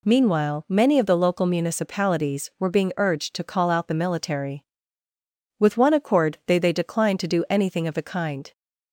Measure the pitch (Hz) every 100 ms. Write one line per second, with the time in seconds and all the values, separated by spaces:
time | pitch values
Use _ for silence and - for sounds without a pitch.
0 | 208 254 240 160 147 147 - 190 262 294
1 | 208 175 180 - 180 175 170 - 156 -
2 | 202 165 147 139 - _ 185 202 190 -
3 | 196 151 - - 170 190 175 170 - 160
4 | 180 165 - 143 139 139 _ _ _ _
5 | _ _ _ _ _ _ 208 226 269 302
6 | - 190 156 - - 180 175 165 170 -
7 | 220 190 165 175 - 202 190 170 165 156
8 | - 185 160 139 139 _ _ _ _